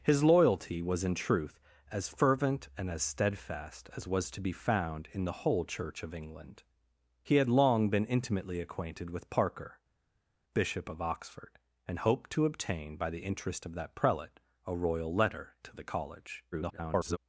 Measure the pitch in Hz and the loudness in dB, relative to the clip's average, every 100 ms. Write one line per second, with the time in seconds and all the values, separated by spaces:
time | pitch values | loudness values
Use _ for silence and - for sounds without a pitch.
0 | - 143 151 175 151 95 - 85 87 90 | 4 6 8 8 8 6 -2 -4 0 0
1 | 92 87 - 101 76 - _ - - 101 | 2 0 2 2 2 -10 _ -20 -8 -6
2 | - - 139 135 139 135 - - 92 80 | -6 2 2 4 2 -2 -6 -8 -6 -4
3 | - - 104 101 - 76 76 - - - | -6 0 0 0 -8 -8 -8 -14 -14 -12
4 | 90 95 87 - 92 85 - 104 82 78 | -2 -2 -2 -4 -4 -2 0 2 0 -6
5 | 78 98 90 - 160 104 80 - - - | -8 -4 -4 -2 0 0 -2 -6 -8 -8
6 | 80 82 80 80 73 - _ _ _ _ | -10 -10 -10 -14 -16 -18 _ _ _ _
7 | _ _ - 143 127 127 139 113 107 101 | _ _ 2 4 6 6 6 6 4 2
8 | 104 123 123 98 90 87 82 - 82 82 | 2 0 0 -2 -2 -6 -6 -6 -8 -8
9 | 85 85 - - 95 - - - _ _ | -8 -8 -2 0 0 -2 -14 -16 _ _
10 | _ _ _ _ _ - 95 95 - 82 | _ _ _ _ _ -2 -2 -4 -8 -6
11 | 82 - - - - _ _ _ - 90 | -4 -4 -8 -18 -20 _ _ _ -8 0
12 | 113 127 - - 151 156 - 82 76 76 | 2 2 -2 0 0 -2 -4 -4 -6 -4
13 | 82 82 95 95 - - 82 85 78 - | -4 -4 -4 -4 -4 -6 -8 -8 -10 0
14 | 131 80 78 - _ _ - 87 87 82 | 0 0 -6 -18 _ _ -6 -2 0 0
15 | 80 90 110 78 76 _ - - 80 90 | 0 2 2 0 -14 _ -18 -16 -6 -6
16 | 71 82 - - _ 80 85 - 82 92 | -6 -12 -16 -16 _ -4 -4 -6 0 0
17 | - - | 0 -4